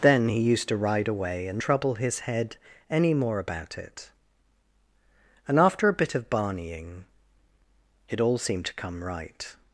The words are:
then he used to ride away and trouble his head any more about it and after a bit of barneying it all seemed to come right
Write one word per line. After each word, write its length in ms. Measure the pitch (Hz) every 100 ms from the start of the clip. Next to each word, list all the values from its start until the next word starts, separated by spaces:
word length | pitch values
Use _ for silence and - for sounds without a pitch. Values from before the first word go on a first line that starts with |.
then 280 | 143 135 113
he 100 | 113
used 280 | 117 117 -
to 80 | 107
ride 300 | 104 107 104
away 400 | 104 90 90 92
and 160 | 104
trouble 360 | - 139 135
his 260 | 110 123 -
head 360 | - 117 113 - - - _
any 240 | 160 170
more 260 | 151 120 104
about 380 | 90 85 80 -
it 340 | 87 - - _ _ _ _ _ _ _ _ _ _ _ _ _ -
and 120 | 143
after 300 | 185 - 214
a 40 |
bit 220 | 196 156
of 140 | 135 117
barneying 760 | 117 101 95 82 82 82 90 92 _ _ _ _ _ _ _ _ _ _
it 120 | 110
all 180 | 117 123
seemed 260 | - 92 87
to 60 |
come 280 | - 95 87
right 520 | 87 87 80 _ - - _